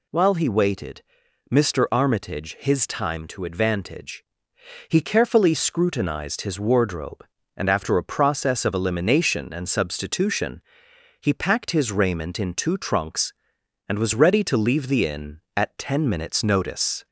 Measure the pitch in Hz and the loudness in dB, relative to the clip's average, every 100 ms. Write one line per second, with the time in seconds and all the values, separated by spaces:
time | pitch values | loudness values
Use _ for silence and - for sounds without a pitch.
0 | _ 160 190 180 151 101 101 98 67 - | _ 2 2 4 2 4 2 0 -8 -12
1 | _ _ _ _ _ 131 151 - 123 120 | _ _ _ _ _ 4 4 2 2 2
2 | 139 110 - 76 80 - 135 139 - - | 2 0 -2 -8 -8 -6 -2 0 -2 -4
3 | 90 80 80 - 87 82 110 104 90 78 | -4 -4 -8 -8 -8 0 0 0 -4 -12
4 | - - _ _ _ _ - - - 160 | -14 -16 _ _ _ _ -20 -20 0 0
5 | - 220 240 233 185 156 - - 175 127 | 4 2 4 4 4 2 -2 0 0 0
6 | 92 76 73 - 104 90 104 123 113 87 | -2 -4 -6 -6 -6 -4 2 2 2 -2
7 | 71 - - _ _ - 95 98 - 95 | -8 -12 -20 _ _ -4 0 2 2 0
8 | 85 - 143 147 139 127 113 98 92 87 | 0 2 2 2 -2 0 0 0 0 0
9 | 90 143 165 - 67 82 90 - 92 - | 2 2 2 -4 -6 -8 -4 -2 -2 -4
10 | 95 - 202 - 71 67 _ _ _ _ | -6 -2 -2 -2 -6 -8 _ _ _ _
11 | _ _ - - 180 226 - 165 117 101 | _ _ -2 0 0 0 0 0 0 2
12 | 95 85 80 87 92 87 - 190 - 98 | 2 0 -4 -4 -4 -2 -2 -2 0 -2
13 | 80 - - _ _ _ _ _ - 101 | -2 -6 -8 _ _ _ _ _ -6 -2
14 | 110 110 156 214 196 120 107 143 127 131 | 0 4 4 4 2 0 2 0 0 0
15 | 80 73 73 78 _ - 104 - - 139 | 0 -4 -10 -14 _ -2 -2 -4 -4 0
16 | 147 85 80 - 107 98 78 64 - - | 0 0 -2 -2 2 2 0 -4 -4 -6
17 | - | -10